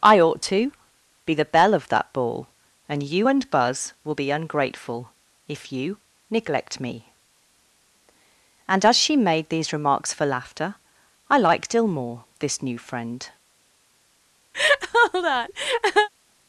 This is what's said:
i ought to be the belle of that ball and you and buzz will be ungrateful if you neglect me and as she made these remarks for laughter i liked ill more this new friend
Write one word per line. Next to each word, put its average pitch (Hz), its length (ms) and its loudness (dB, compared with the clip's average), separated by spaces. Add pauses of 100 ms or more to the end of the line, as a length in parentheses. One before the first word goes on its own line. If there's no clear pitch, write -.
i 214 160 8
ought 165 240 2
to 226 300 -2 (520)
be 160 100 -2
the 147 100 0
belle 185 300 4
of 151 140 -2
that - 240 -2
ball 127 360 -4 (400)
and 143 140 -4
you 180 260 0
and 269 240 0
buzz 127 440 -2 (100)
will 151 100 -6
be 143 180 -4
ungrateful 139 800 -4 (360)
if - 240 -12
you 139 280 -8 (300)
neglect 214 500 -4
me 120 340 -12 (1500)
and 190 160 2
as 233 120 6
she 311 200 2
made 165 340 2
these 160 220 -4
remarks 147 400 0
for - 140 -2
laughter 139 500 -6 (540)
i 277 80 4
liked 175 360 2
ill 226 140 2
more 120 380 -6 (140)
this - 220 -6
new 123 160 -6
friend 120 520 -10 (3250)